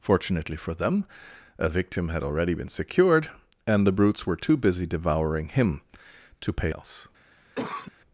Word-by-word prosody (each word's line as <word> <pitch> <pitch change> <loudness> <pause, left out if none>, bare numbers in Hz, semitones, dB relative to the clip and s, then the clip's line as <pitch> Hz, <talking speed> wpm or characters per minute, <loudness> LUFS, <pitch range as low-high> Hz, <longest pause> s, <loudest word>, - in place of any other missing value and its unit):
Fortunately 80 -3 0
for 80 - -6
them, 190 - 0 0.5
a - - +1
victim 90 0 -2
had 80 -2 -3
already 85 +5 0
been - - -8
secured, 160 -3 +4 0.4
and 105 -2 +4
the 100 - +6
brutes 100 +2 +3
were 90 - 0
too 155 - +3
busy 90 - +1
devouring 80 -1 -1
him 110 - +1 0.6
to - - -2
pay - - -3
else. - - -9
90 Hz, 145 wpm, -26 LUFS, 80-105 Hz, 0.6 s, the